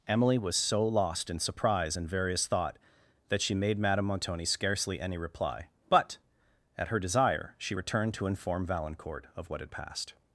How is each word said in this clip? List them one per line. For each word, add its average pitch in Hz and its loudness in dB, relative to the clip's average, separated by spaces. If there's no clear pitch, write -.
Emily 123 4
was 95 0
so 107 2
lost 101 0
in 85 -2
surprise 92 0
and 85 -4
various 92 0
thought, 87 -2
that 101 0
she - 0
made 101 2
Madame 101 2
Montoni 92 -2
scarcely 98 -2
any 87 -4
reply, 80 -4
but, - 4
at 87 -2
her 113 0
desire, 95 2
she - -6
returned 107 0
to 98 -2
inform 92 0
Valancourt 78 -6
of 82 -10
what 73 -4
had 73 -10
passed. - -10